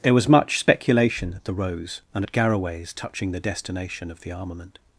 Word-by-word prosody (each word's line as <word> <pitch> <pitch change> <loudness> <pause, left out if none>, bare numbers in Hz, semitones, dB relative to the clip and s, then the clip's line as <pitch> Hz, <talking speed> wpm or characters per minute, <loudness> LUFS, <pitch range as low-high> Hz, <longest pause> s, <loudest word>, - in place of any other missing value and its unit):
There 125 -3 +6
was 125 - +4
much 150 0 +6
speculation 120 -8 +3
at 95 - -17
the - - -6
Rose 90 -2 -6
and 100 - -3
at 100 - -5
Garraway's 95 -8 -1
touching 95 - -7
the 90 - -6
destination 90 -2 -7
of 85 - -19
the 85 - -11
armament. 90 0 -12
95 Hz, 190 wpm, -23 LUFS, 90-110 Hz, -, There